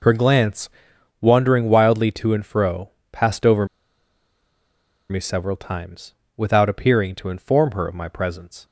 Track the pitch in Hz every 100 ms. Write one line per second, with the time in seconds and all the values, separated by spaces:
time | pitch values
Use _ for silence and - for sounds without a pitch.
0 | 123 113 123 139 107 - - _ _ _
1 | _ _ 113 123 127 123 113 110 110 110
2 | 110 - 113 107 - 107 98 90 98 _
3 | _ - 113 - 117 107 98 _ _ _
4 | _ _ _ _ _ _ _ _ _ _
5 | _ 98 - 95 92 95 - 90 87 87
6 | - _ _ - 107 107 104 - 131 117
7 | 95 95 98 92 - 139 151 98 85 85
8 | 82 - 92 85 87 - _